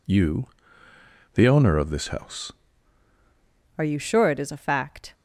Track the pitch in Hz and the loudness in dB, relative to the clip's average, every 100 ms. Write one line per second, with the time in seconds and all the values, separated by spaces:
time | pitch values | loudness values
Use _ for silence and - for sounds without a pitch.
0 | - 98 82 85 131 _ _ _ - - | 0 0 2 -2 -8 _ _ _ -20 -20
1 | - _ _ - 120 143 120 76 73 76 | -20 _ _ 2 4 6 4 2 -2 -6
2 | - - - - - - _ _ _ _ | -8 -10 -12 -14 -14 -18 _ _ _ _
3 | _ _ _ _ _ _ _ - 156 147 | _ _ _ _ _ _ _ -6 -4 -4
4 | - 226 196 139 143 147 - 143 135 - | 0 2 2 0 -6 -8 -4 -4 -4 -14
5 | - _ | -20 _